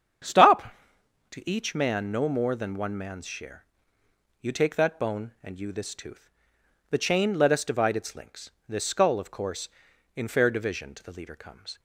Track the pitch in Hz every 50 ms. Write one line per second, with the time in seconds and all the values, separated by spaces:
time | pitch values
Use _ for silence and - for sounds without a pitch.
0 | _ _ _ _ - - - 180 - 403 392 - - - - _ _ _ _ _
1 | _ _ _ _ _ _ - - - 165 185 226 226 - - 151 143 127 113 101
2 | 101 101 104 113 143 156 139 123 120 123 127 117 113 98 98 98 104 101 101 101
3 | 95 98 95 92 85 - - - 85 67 62 - _ _ _ _ _ _ _ _
4 | _ _ _ _ _ _ _ _ - 117 - - 151 156 - - 160 160 160 -
5 | 123 110 107 107 110 117 _ _ - 104 95 90 101 101 95 107 98 - - -
6 | - 76 - - _ _ _ _ _ _ _ _ _ _ _ _ _ _ - 135
7 | - - 175 185 202 214 202 156 147 143 151 - - - 127 120 113 110 107 110
8 | - - - - - - - - - - _ _ _ - 107 104 - - - -
9 | 196 170 123 101 92 - - - 101 95 90 - - - _ - _ _ _ _
10 | _ _ _ - 117 113 - 139 123 120 113 110 104 107 90 - - 69 71 -
11 | _ - 90 87 82 76 78 _ - - 67 - _ - - _